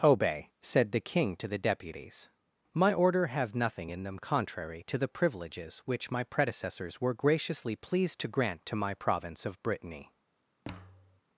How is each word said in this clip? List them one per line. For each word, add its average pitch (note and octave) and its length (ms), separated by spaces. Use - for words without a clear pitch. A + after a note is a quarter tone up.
"Obey," G2+ 480
said A#2 300
the A2 80
king A#2 360
to - 120
the G2+ 120
deputies; F2+ 680
"my F#3 180
order F3+ 360
have B2 260
nothing A2+ 380
in F#2 140
them G2 140
contrary E2+ 720
to - 100
the B2+ 100
privileges F2 720
which - 300
my B2 140
predecessors F#2+ 760
were B2+ 120
graciously C#3+ 640
pleased - 440
to - 80
grant G#2+ 380
to - 100
my G2+ 180
province F2 520
of G2 160
Brittany." E2+ 520